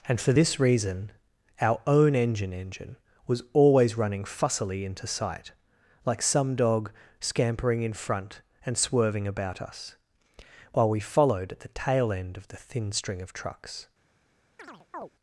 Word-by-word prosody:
And 125 Hz, -4 st, 0 dB
for 130 Hz, +7 st, +3 dB
this 160 Hz, +3 st, +4 dB
reason 105 Hz, -6 st, +1 dB, 0.5 s
our 115 Hz, 0 st, +2 dB
own 145 Hz, 0 st, +6 dB
engine 110 Hz, -6 st, 0 dB
engine 95 Hz, +6 st, -12 dB, 0.3 s
was 120 Hz, -1 st, -1 dB
always 135 Hz, -6 st, +7 dB
running 100 Hz, -3 st, -2 dB
fussily 95 Hz, -1 st, -3 dB
into 95 Hz, -1 st, -10 dB
sight, -, -, -5 dB, 0.5 s
like -, -, -2 dB
some 135 Hz, -3 st, +2 dB
dog 110 Hz, -4 st, +1 dB, 0.3 s
scampering 115 Hz, 0 st, 0 dB
in 115 Hz, -1 st, -3 dB
front 105 Hz, -1 st, -6 dB, 0.2 s
and 125 Hz, -2 st, -4 dB
swerving 110 Hz, -3 st, +1 dB
about 100 Hz, -2 st, -6 dB
us, -, -, -12 dB, 0.7 s
while 115 Hz, -2 st, +3 dB
we 110 Hz, 0 st, -1 dB
followed 110 Hz, -4 st, +2 dB
at -, -, -14 dB
the -, -, -16 dB
tail 130 Hz, -5 st, 0 dB
end 95 Hz, 0 st, -9 dB
of 100 Hz, 0 st, -16 dB
the -, -, -16 dB
thin 110 Hz, -6 st, -7 dB
string 105 Hz, -3 st, -3 dB
of 95 Hz, -, -14 dB
trucks. -, -, -11 dB
110 Hz, 145 wpm, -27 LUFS, 100-125 Hz, 0.7 s, always